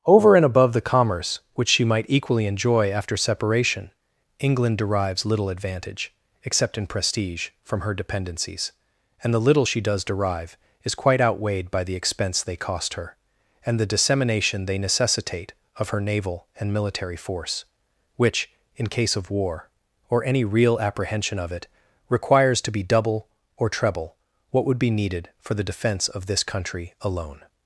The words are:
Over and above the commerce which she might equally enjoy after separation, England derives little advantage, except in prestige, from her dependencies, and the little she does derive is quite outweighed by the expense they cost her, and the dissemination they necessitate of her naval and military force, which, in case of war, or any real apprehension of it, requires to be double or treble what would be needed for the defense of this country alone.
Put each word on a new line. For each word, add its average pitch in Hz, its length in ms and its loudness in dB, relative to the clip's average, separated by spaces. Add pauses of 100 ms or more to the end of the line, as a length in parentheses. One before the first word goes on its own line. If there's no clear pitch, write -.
Over 208 280 10
and 175 80 8
above 127 300 6
the 120 80 2
commerce 110 600 2 (120)
which 120 160 0
she - 140 2
might 113 260 2
equally 123 380 2
enjoy 104 440 2
after 104 240 -4
separation, 107 760 0 (480)
England 123 400 2
derives 101 480 0
little 104 220 0
advantage, 95 640 -8 (320)
except - 320 -2
in 104 120 -4
prestige, 95 640 -4 (120)
from 101 200 -4
her 104 120 -4
dependencies, 92 800 -6 (520)
and 123 80 2
the 113 100 2
little 139 240 2
she 117 180 -2
does 101 240 -2
derive 90 520 -4 (280)
is - 100 -4
quite 131 240 2
outweighed 101 500 0
by 92 140 -2
the 92 140 -6
expense 92 440 -4
they 90 140 -6
cost - 380 -6
her, - 240 -12 (480)
and 117 120 0
the 110 80 2
dissemination 110 800 0
they 98 120 -2
necessitate 98 720 -2 (240)
of - 140 -4
her 107 100 -2
naval 101 480 -4 (100)
and 101 160 -4
military 98 440 -4
force, - 480 -8 (500)
which, - 340 2 (260)
in 113 140 -4
case 117 260 0
of 98 160 -6
war, 95 400 -4 (400)
or 117 140 2
any 131 200 2
real 117 340 4
apprehension 104 600 -4
of 87 120 -6
it, 87 160 -10 (440)
requires 131 500 4
to - 100 -6
be 104 120 -4
double 110 460 0 (280)
or 117 100 0
treble 87 480 -2 (360)
what 131 160 2
would 127 120 0
be 123 120 2
needed 95 400 -2 (100)
for - 140 -4
the 101 80 -2
defense 98 440 -4
of 95 200 -8
this 98 160 -2
country 90 580 -6
alone. 85 460 -6 (180)